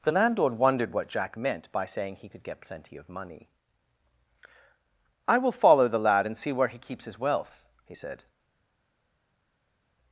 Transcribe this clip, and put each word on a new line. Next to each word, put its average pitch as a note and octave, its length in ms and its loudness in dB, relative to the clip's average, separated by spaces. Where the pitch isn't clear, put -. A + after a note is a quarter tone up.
The D#3 80 2
landlord F3 480 2
wondered A#2+ 360 2
what G2 160 -4
Jack G2 280 -6
meant A2+ 360 -6
by F#2+ 120 -4
saying G2 320 -8
he - 120 -20
could F#2 160 -20
get D#2+ 160 -12
plenty D2+ 360 -16
of D2 120 -18
money." F2+ 400 -14
I A3+ 100 4
will B3+ 120 0
follow C#3+ 380 6
the A2+ 100 0
lad G#2 260 4
and G#2+ 140 -6
see D3 140 -4
where B2+ 160 0
he A2+ 100 -10
keeps - 280 -14
his G2+ 120 -16
wealth," B2+ 480 -4
he - 120 -18
said. C2+ 300 -14